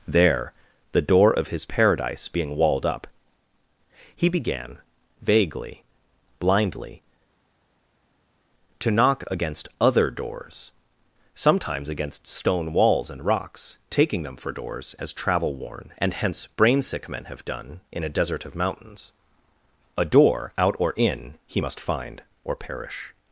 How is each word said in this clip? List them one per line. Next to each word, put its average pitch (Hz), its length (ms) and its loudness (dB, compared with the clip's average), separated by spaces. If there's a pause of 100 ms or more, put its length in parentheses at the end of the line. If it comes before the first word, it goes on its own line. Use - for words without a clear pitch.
There, 76 460 4 (380)
the 87 100 4
door 95 300 6
of - 180 0
his 82 160 -6
paradise 76 640 0
being 76 280 -4
walled 76 300 2
up, - 220 -4 (1080)
he 175 140 2
began, 78 480 -4 (440)
vaguely, 80 640 2 (540)
blindly, 90 640 0 (1800)
to 117 100 0
knock 120 400 2
against 82 380 -4 (120)
other 117 300 4
doors 60 600 -10 (680)
sometimes 76 520 0
against 76 360 -6
stone 87 460 -2
walls 90 380 4
and 69 160 -8
rocks, - 500 -2 (140)
taking 123 320 2
them 65 160 -8
for - 140 -6
doors 60 460 -8
as - 140 -6
travel 85 420 0
worn, 60 440 -12
and 92 140 0
hence - 420 -4
brain 123 260 6
sick - 280 -2
men 64 160 -8
have - 200 -12
done 65 360 -8 (100)
in 82 140 -6
a 76 40 -4
desert 82 360 -2
of 76 100 -12
mountains. 98 560 -6 (840)
A 90 80 0
door, 78 520 4
out 92 220 2
or 85 160 2
in, 71 400 0 (100)
he - 160 -2
must 71 220 -4
find, 62 400 -6 (240)
or 73 100 -2
perish. - 600 -10 (160)